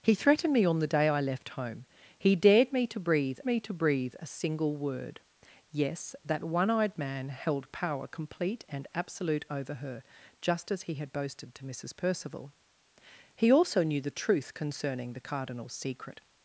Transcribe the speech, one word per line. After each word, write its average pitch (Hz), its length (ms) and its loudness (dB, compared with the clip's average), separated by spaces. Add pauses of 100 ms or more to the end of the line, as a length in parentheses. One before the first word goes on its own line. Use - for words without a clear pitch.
He 220 120 6
threatened 302 380 4
me 233 120 6
on 165 140 4
the 151 80 2
day 151 200 4
I 147 140 2
left 135 280 -4
home 120 360 -8 (320)
he 196 180 6
dared 208 360 8
me 254 140 2
to 226 140 -8
breathe 151 440 2
me 240 140 0
to 220 140 -6
breathe 143 460 0
a 165 80 -12
single 156 500 -2
word." 131 440 -6 (500)
Yes, 147 540 -4
that 156 200 -2
one 170 260 0
eyed 220 280 0
man 135 320 -4
held 139 420 -4
power 151 340 -4
complete 175 640 -6
and 139 260 -10
absolute 160 560 -2
over 139 260 -6
her, 123 260 -10 (400)
just - 280 -2
as 190 120 -2
he 160 120 -6
had 139 180 -8
boasted 139 420 -6
to 135 100 -14
Missus - 300 -10
Percival. 151 580 -6 (840)
He 233 160 4
also 277 340 6
knew 151 180 0
the 143 80 -4
truth - 420 0
concerning 131 600 -4
the 123 60 -10
Cardinal's 127 520 -8
secret. - 480 -8 (240)